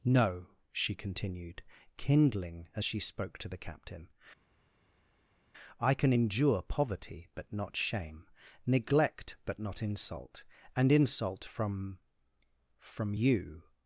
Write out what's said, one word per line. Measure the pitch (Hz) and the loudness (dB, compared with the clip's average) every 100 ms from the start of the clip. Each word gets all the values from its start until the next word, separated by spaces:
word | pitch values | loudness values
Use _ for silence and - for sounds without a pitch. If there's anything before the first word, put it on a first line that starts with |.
"No," | 123 127 107 90 90 _ _ | 4 4 4 -2 -12 _ _
she | - - | -4 -4
continued, | 98 98 95 98 90 85 - - - - - | -4 -6 -4 -4 -6 -10 -14 -18 -20 -20 -6
kindling | - 147 147 101 87 85 82 | 2 6 6 2 -6 -10 -10
as | - | -6
she | - 107 | -4 -2
spoke | - - 92 - | -4 -6 -8 -8
to | 92 | -10
the | 90 | -8
Captain; | - 76 - 87 85 _ - - _ _ _ _ _ _ _ _ _ _ _ - - - | -10 -12 -14 -14 -14 _ -20 -20 _ _ _ _ _ _ _ _ _ _ _ -20 -20 -2
"I | 120 | 0
can | 135 135 | 4 4
endure | 120 117 98 147 98 | 4 2 4 4 2
poverty, | - - 139 92 - 82 - | 0 -2 -2 -2 -8 -12 -12
but | - - | -14 -8
not | 104 101 - | -6 -6 -2
shame | - 110 80 78 - _ - - - | -2 -2 -6 -14 -20 _ -20 -8 0
neglect, | 127 - 143 151 - - - - | 0 4 4 4 -2 -14 -10 -8
but | - | -6
not | 104 87 | -6 -4
insult; | 107 104 - 78 65 - - - - - | -4 -2 -4 -6 -12 -18 -20 -20 -8 2
and | 131 | 6
insult | 147 135 - 101 95 | 6 6 2 -2 -4
from | - - 104 98 95 95 _ _ _ _ _ _ _ _ | -10 -4 -4 -2 -6 -10 _ _ _ _ _ _ _ _
from | - - 107 | -16 -6 -4
you." | 104 123 110 82 78 _ _ | 2 4 2 0 -14 _ _